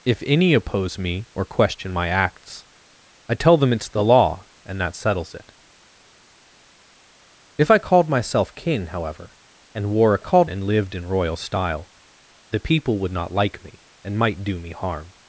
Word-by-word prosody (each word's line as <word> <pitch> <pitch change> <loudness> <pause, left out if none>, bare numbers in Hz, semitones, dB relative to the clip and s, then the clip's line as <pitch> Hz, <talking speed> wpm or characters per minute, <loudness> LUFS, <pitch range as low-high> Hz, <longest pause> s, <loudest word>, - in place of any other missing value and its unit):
If 120 -4 0
any 160 +4 +5
oppose 95 -9 -2
me 95 +3 -5
or - - -3
question 95 - -1
my 90 -1 -2
acts, 95 +1 -2 0.6
I - - +1
tell 165 +4 +6
them 135 -4 +3
it's 115 -3 -2
the 105 - -1
law 120 +3 +5 0.2
and 95 0 -8
that 90 0 -3
settles 90 -3 -3
it. - - -18 2.1
If 150 - +3
I 220 - +9
called 180 -4 +3
myself 130 -6 0
King, 150 - -3
however, 80 -2 -10 0.4
and 105 -1 -4
wore 110 -1 +5
a 100 - -5
called 180 - +3
and 95 +1 -7
lived 100 -2 -1
in 85 -1 -9
royal 90 -3 -1
style, 90 -2 -5 0.6
the 110 - -2
people 135 -10 0
would 95 -1 -3
not 85 -1 -6
like 100 0 -1
me - - -22 0.2
and 100 +1 -6
might 105 -4 0
do 100 -3 -4
me 85 0 -13
harm. 85 -1 -8
100 Hz, 175 wpm, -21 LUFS, 90-120 Hz, 2.1 s, I